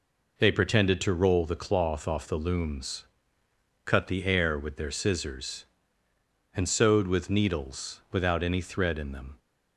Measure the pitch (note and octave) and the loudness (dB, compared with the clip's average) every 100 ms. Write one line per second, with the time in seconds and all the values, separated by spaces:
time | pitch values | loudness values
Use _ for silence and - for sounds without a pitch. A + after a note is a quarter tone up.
0 | _ _ _ _ G#2+ F#2 F#2 A2+ F#2+ F2+ | _ _ _ _ 4 4 2 4 4 2
1 | - F2 F#2+ F2+ D#2+ E2+ - F#2+ E2 D2+ | 0 2 4 4 0 -6 0 0 0 -2
2 | - D#2 - E2+ D#2+ F2+ D#2+ C#2 C2 - | -4 -4 -4 -4 -2 -2 -2 -6 -8 -12
3 | _ _ _ _ _ _ _ _ - G2+ | _ _ _ _ _ _ _ _ 0 0
4 | - F#2 F#2 F#2+ E2 D2+ D2 C#2+ D2+ - | 2 -4 0 2 2 -2 -6 -8 -8 -4
5 | G#2+ F2 D2+ C2 - - - _ _ _ | -2 -2 -4 -10 -12 -14 -18 _ _ _
6 | _ _ _ _ _ - F2+ - A2+ G#2+ | _ _ _ _ _ -4 -2 4 6 6
7 | F#2 F2+ E2 G2+ G#2 E2 C2+ C#2 - - | 4 -2 0 0 0 -2 -6 -12 -14 -16
8 | _ G2 F2+ E2+ F2 F2+ F2 - F2 D#2+ | _ 0 0 0 0 -2 -4 -2 -2 -2
9 | C#2 C2+ C2+ C2 _ _ _ | -6 -10 -12 -16 _ _ _